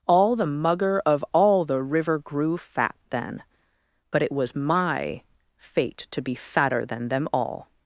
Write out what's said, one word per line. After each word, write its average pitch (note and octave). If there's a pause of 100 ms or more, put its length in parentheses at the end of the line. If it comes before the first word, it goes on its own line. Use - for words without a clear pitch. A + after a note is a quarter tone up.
All G3
the A3
mugger F3
of D3 (100)
all F#3+
the C3+
river D#3
grew D3+
fat - (140)
then, - (680)
but D3+
it D3
was C#3
my D3 (380)
Fate -
to -
be C3
fatter B2
than A#2+
them C3+
all. - (160)